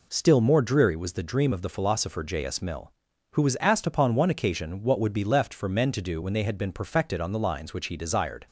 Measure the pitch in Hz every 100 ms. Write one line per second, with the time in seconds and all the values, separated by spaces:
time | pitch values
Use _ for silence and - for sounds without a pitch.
0 | _ - - 135 117 156 113 139 113 80
1 | 90 - 82 127 143 92 90 - 98 107
2 | - - 78 85 67 - 90 73 - _
3 | _ _ _ - 143 123 190 220 170 -
4 | 131 117 180 - 104 82 80 92 113 123
5 | 110 101 101 139 - - 98 101 135 113
6 | 90 80 92 107 107 98 98 - 101 -
7 | - 85 85 107 104 73 78 92 - 82
8 | 80 104 78 58 -